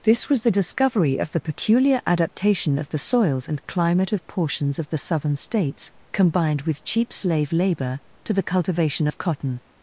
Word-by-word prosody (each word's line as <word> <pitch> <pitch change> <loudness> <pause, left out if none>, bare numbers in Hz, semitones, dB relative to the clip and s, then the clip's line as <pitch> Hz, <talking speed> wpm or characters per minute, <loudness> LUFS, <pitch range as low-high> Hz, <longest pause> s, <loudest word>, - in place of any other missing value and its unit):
This 225 +5 +3
was 275 -5 +3
the 235 - +3
discovery 195 - +2
of 155 - -3
the 165 - -1
peculiar 245 - +2
adaptation 175 -3 +1
of 150 - -7
the 155 - -3
soils 150 - +2
and 150 -2 -5
climate 180 +2 0
of 200 -6 -2
portions 145 -5 -2
of 155 -2 -5
the 160 - -2
Southern 150 -1 0
States, 150 -1 -2 0.2
combined 165 -6 +1
with 155 -1 -4
cheap 230 +6 0
slave 160 -5 +1
labor, 165 -7 -1 0.2
to 215 - -1
the 195 - +1
cultivation 170 -4 0
of 150 - -3
cotton. 135 -7 -4
170 Hz, 175 wpm, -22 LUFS, 150-195 Hz, 0.2 s, This